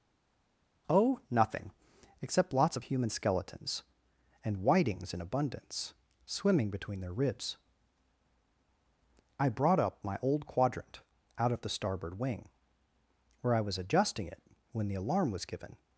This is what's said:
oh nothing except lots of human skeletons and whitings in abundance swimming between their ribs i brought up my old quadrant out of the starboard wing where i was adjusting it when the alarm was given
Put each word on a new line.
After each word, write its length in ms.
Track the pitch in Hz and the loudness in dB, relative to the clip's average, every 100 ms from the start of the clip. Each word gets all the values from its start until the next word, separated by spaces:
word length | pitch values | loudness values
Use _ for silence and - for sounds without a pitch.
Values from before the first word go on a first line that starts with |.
| _ _ _ _ _ _ _ _ - | _ _ _ _ _ _ _ _ 4
oh 320 | 175 240 262 _ | 4 6 0 _
nothing 400 | 120 110 - 90 _ _ _ - _ | 2 2 2 -10 _ _ _ -20 _
except 320 | - - 185 | 0 2 2
lots 240 | 131 151 | 4 2
of 100 | 127 | 0
human 280 | - 131 117 | -2 -2 -2
skeletons 720 | - 110 92 - - - - - _ _ _ _ _ | 0 0 0 -2 -10 -8 -10 -12 _ _ _ _ _
and 200 | 110 98 | -4 0
whitings 500 | 101 180 131 95 92 | 4 4 2 -2 -6
in 80 | 90 | -8
abundance 720 | 87 131 147 - _ - - _ _ _ | -4 -2 -2 -4 _ -10 -10 _ _ _
swimming 460 | - - 196 180 104 | -12 0 4 4 2
between 300 | 95 - 95 | -4 -6 -6
their 120 | 90 | -6
ribs 440 | 95 135 - - - _ _ _ _ _ _ _ _ _ _ _ _ _ _ _ _ _ - | 0 -2 -2 -8 -10 _ _ _ _ _ _ _ _ _ _ _ _ _ _ _ _ _ 0
i 100 | 139 | 0
brought 300 | 110 147 180 | 2 4 4
up 240 | 104 - | 2 -2
my 140 | 101 98 | -6 -2
old 240 | 131 147 - | 0 -2 -2
quadrant 540 | - 127 - - - _ _ _ - | 2 2 0 -12 -20 _ _ _ -2
out 160 | 120 | 0
of 100 | 117 | 0
the 80 | - | -4
starboard 480 | - 101 95 85 95 | -4 -4 -4 -6 -6
wing 300 | 131 101 - _ _ _ _ _ _ _ _ _ | -6 -6 -10 _ _ _ _ _ _ _ _ _
where 140 | 123 | 2
i 60 | 113 | 2
was 160 | 104 95 | 2 -4
adjusting 500 | 92 165 208 - 87 | 2 2 2 -2 -8
it 140 | - _ _ _ | -10 _ _ _
when 160 | 113 104 | -4 -2
the 80 | |
alarm 360 | 95 101 185 151 | -2 0 0 0
was 140 | 90 | -2
given 320 | - - - - _ | -6 -10 -12 -18 _